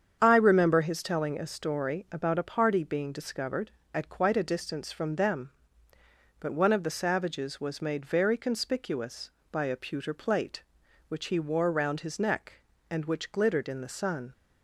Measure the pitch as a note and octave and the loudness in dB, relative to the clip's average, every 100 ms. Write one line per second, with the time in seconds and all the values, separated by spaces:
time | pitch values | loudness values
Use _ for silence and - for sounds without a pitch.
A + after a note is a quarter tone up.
0 | _ _ A3+ A#3 G#3+ F#3 E3+ D#3+ D#3 E3 | _ _ 8 10 10 8 8 6 2 -6
1 | - E3+ D3+ C#3+ D#3+ - D#3+ D3 C3+ D#3+ | -2 -2 -2 -4 -8 -6 -4 -2 -2 -4
2 | - E3 E3 E3 F3 - A3+ G3 D3+ D3 | -6 -4 0 0 -2 2 2 2 0 -4
3 | C#3+ C#3+ - - C3 D3 G#3+ _ _ D#3 | -4 -8 -10 -8 -4 -4 -6 _ _ -6
4 | - - F#3 G#3+ E3 E3+ - D#3 - - | -6 0 2 2 0 -2 -4 -8 -10 -6
5 | D#3 D#3 G#3 D#3 B2+ _ _ _ _ _ | -4 0 0 -2 -10 _ _ _ _ _
6 | _ _ _ _ D#3 D3 F#3+ G#3+ E3 - | _ _ _ _ -6 2 2 2 -2 -2
7 | F3+ F3+ F3+ D3+ C3+ - C#3+ D3 D3+ D3 | 0 0 -2 -6 -8 -6 -8 -6 -4 -4
8 | C#3+ E3 G3 - B3+ A3+ - B3+ - C#3+ | 0 2 2 0 -2 -4 -2 -4 -2 -4
9 | A#2 - - _ _ D#3+ C#3 B2+ - D3 | -6 -10 -16 _ _ -4 -4 -4 -6 -8
10 | D3+ D3+ - G3+ G#2 - _ _ _ _ | -6 -6 -2 -2 -2 -10 _ _ _ _
11 | _ D#3 - F3 D3+ D#3+ F3 D#3 D3 D3+ | _ -8 -2 -4 0 0 2 0 0 -2
12 | E3 - G#3+ D3 - - _ _ _ E3 | -6 -2 0 0 -4 -20 _ _ _ -6
13 | D#3 D#3+ - G3 A3 E3 C3+ C3 B2+ - | -4 -4 -4 0 0 0 -4 -10 -10 -6
14 | G3 D#3 B2 - _ _ | -4 -4 -10 -16 _ _